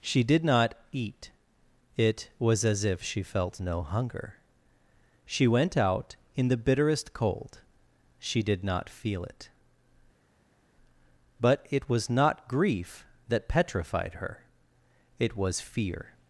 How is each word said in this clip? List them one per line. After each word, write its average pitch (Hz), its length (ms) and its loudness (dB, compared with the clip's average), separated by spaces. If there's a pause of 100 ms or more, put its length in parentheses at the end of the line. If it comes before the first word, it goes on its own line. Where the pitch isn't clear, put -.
She 131 200 2
did 151 200 4
not 120 300 4 (180)
eat; 117 400 -8 (640)
it 110 440 0
was 113 260 2
as 104 180 2
if 95 200 -2
she - 180 -4
felt 90 400 -4
no 85 240 -4
hunger. 107 520 -6 (920)
She - 200 2
went 123 300 4
out 95 380 0 (220)
in 127 100 0
the 127 100 2
bitterest 139 560 0
cold; - 480 -4 (600)
she - 200 -2
did 101 220 0
not 92 260 -2
feel 95 360 -6
it. - 240 -16 (1900)
But 123 300 2
it 139 180 -2
was 117 220 0
not 135 380 2
grief 123 580 -2 (220)
that 117 200 0
petrified - 680 -2
her, - 300 -12 (760)
it 113 160 -2
was 95 240 -2
fear. - 560 -6 (140)